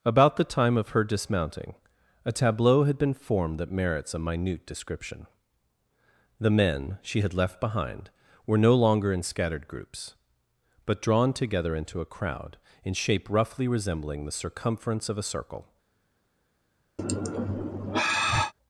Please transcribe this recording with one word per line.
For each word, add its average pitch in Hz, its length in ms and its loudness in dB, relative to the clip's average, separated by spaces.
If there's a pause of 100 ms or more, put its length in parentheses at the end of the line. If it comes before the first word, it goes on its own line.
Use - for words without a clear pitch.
About 135 340 6
the - 60 2
time 120 340 2
of 107 120 0
her 110 140 2
dismounting, 98 720 -4 (500)
a 120 60 -2
tableau 120 540 4
had 143 120 0
been 139 160 2
formed 85 460 -2
that 85 120 -6
merits 90 440 -2
a 82 40 -2
minute 85 460 -2
description. - 600 -10 (1120)
The 110 100 4
men, 92 540 4
she - 180 -2
had 90 140 -2
left 92 260 0
behind, 98 480 -4 (380)
were 107 100 4
no 113 160 6
longer 107 400 4
in 90 80 -2
scattered 80 460 -4
groups; - 480 -14 (720)
but 104 160 -4
drawn 120 300 4
together 90 420 -2
into 80 260 -6
a 78 80 -8
crowd, - 480 -8 (260)
in 95 120 -4
shape - 340 -2
roughly 110 380 0
resembling 80 580 -2
the 76 120 -8
circumference 110 720 -4
of 104 120 -4
a 101 40 -6
circle. - 480 -10 (3000)